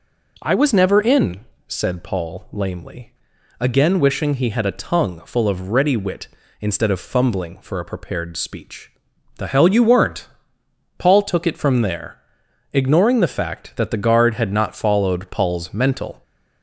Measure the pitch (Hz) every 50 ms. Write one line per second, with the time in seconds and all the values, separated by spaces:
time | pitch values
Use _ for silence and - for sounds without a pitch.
0 | _ _ _ _ _ _ _ - - 139 175 220 294 277 - 190 180 185 202 208
1 | 208 226 277 277 151 90 87 98 - - _ _ _ _ - - - 95 90 85
2 | - - 107 92 85 82 87 92 - - - 101 98 95 90 87 85 - - 120
3 | 120 - _ _ _ _ _ _ _ _ _ _ 127 131 113 135 143 170 196 180
4 | 139 139 135 - 151 147 143 120 127 117 104 120 101 98 - - - - 175 175
5 | 139 92 87 82 - - - 123 113 104 95 90 92 95 107 127 143 151 131 110
6 | 95 98 - - - - - _ _ _ _ _ 104 104 - - 117 101 98 90
7 | - - - 123 127 127 98 95 87 82 - - _ - 101 90 85 - - 92
8 | - - 98 85 85 85 85 - - - - 85 78 _ - - - - _ _
9 | _ _ _ _ _ _ _ - 101 90 - 135 156 185 196 233 240 214 247 -
10 | 135 85 82 - - - _ _ _ _ _ _ _ _ _ _ _ _ _ _
11 | - 175 190 208 202 - - 165 - 165 151 - - 143 127 123 113 95 85 82
12 | 82 - - _ _ _ _ _ _ _ _ _ _ _ - 143 131 131 147 170
13 | 196 240 262 240 190 - - - 90 82 82 - - - _ - 113 - - 104
14 | 101 117 113 117 120 120 113 110 120 95 101 107 107 - - - - 107 104 104
15 | 98 95 92 90 92 _ - - 98 90 87 85 85 - - 104 123 139 131 -
16 | - - - - _ _ _ _ _ _ _ _